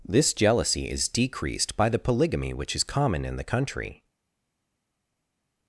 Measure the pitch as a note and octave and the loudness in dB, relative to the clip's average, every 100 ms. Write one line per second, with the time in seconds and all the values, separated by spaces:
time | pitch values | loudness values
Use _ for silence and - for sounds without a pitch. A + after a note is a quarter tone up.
0 | - G#2+ D#3+ - G#2 A#2 D2+ C#2+ C2+ C#2 | 4 4 4 4 4 4 2 -2 -2 -2
1 | - - C3 - C#2+ A1+ - - A2 A2+ | -2 0 0 -2 -6 -2 -4 2 2 2
2 | - A#2+ D#3+ C#2+ C3 C2 - C#3 - C#3 | 0 2 2 0 -4 -6 -6 -4 -2 0
3 | C#3+ D2+ F#2+ B1+ - A#2+ C3+ B2+ G#2 - | 0 0 -2 -6 -2 -2 -2 -6 -8 -12
4 | _ _ _ _ _ _ _ _ _ _ | _ _ _ _ _ _ _ _ _ _
5 | _ _ _ _ _ _ | _ _ _ _ _ _